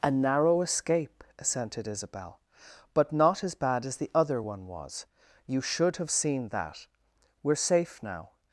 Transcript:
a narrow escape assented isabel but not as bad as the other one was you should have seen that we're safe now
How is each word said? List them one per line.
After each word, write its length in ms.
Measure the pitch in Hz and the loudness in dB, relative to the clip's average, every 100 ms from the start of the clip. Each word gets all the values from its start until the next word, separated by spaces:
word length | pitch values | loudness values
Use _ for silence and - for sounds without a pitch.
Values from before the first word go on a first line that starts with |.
a 60 | 143 | 2
narrow 520 | 135 135 143 160 170 | 2 2 4 4 4
escape 600 | 180 - - 165 147 _ - - | 2 -2 0 0 0 _ -20 -6
assented 500 | - 131 110 - 110 | -4 -4 -6 -6 -6
isabel 520 | 104 101 101 87 - _ _ - - _ | -8 -8 -12 -14 -16 _ _ -20 -20 _
but 200 | - 147 | 2 2
not 300 | 151 156 190 | 6 4 4
as 120 | 185 | -6
bad 300 | - 135 123 | -2 0 0
as 120 | 131 - | -2 -6
the 120 | - | 0
other 260 | 160 151 127 | 2 2 0
one 280 | 107 101 92 | -4 -8 -10
was 400 | 85 69 - - _ _ _ - | -12 -10 -14 -16 _ _ _ -4
you 140 | 131 | -4
should 360 | - - 175 175 | -2 2 2 2
have 140 | 165 | -4
seen 380 | - 151 135 113 | 0 0 -2 -2
that 380 | 104 78 - - _ _ _ _ _ | -4 -6 -10 -20 _ _ _ _ _
we're 120 | 143 | 0
safe 480 | 151 - 175 170 - | 0 4 2 2 -8
now 280 | 107 87 82 _ _ | -10 -8 -12 _ _